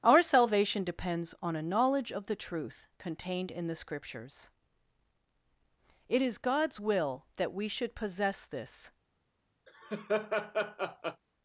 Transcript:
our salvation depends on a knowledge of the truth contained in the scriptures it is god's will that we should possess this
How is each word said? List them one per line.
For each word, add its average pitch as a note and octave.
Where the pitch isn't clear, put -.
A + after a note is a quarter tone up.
our C#4
salvation G#3
depends E3+
on E3+
a D#3
knowledge A#3+
of G3+
the G#3+
truth -
contained F3+
in E3+
the E3
scriptures C#3
it B3+
is A#3+
god's C#4
will F3
that E3+
we G#3
should -
possess G3
this -